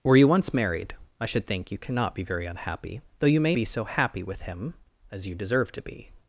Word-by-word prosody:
Were 130 0 +7
you 140 +1 +11
once 175 +4 +5
married, 110 -10 -1 0.2
I - - -3
should - - 0
think 90 -2 -5
you 100 - -5
cannot 120 +1 -3
be 95 - -5
very 85 -1 -4
unhappy, 95 +5 -8 0.2
though 150 - +4
you 150 +2 +6
may 155 +2 +3
be 115 - +1
so 110 0 -1
happy 95 - 0
with 95 +1 -9
him 95 - -9 0.4
as 95 -1 -8
you 90 - -7
deserve 115 +8 0
to - - -8
be. - - -15
110 Hz, 240 wpm, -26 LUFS, 95-135 Hz, 0.4 s, you